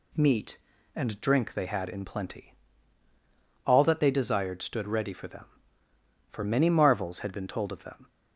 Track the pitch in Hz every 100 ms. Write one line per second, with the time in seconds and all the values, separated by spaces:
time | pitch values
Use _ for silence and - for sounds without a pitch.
0 | _ - 151 113 - - _ _ _ -
1 | 127 101 - 135 113 - 92 104 95 98
2 | 98 - 92 - - _ _ _ _ _
3 | _ _ _ _ _ _ - 131 143 156
4 | 143 135 120 107 95 90 - 117 101 110
5 | 107 92 90 - - _ _ _ _ _
6 | _ _ _ - 101 117 165 165 147 110
7 | 87 90 104 98 95 - 101 95 - -
8 | - _ _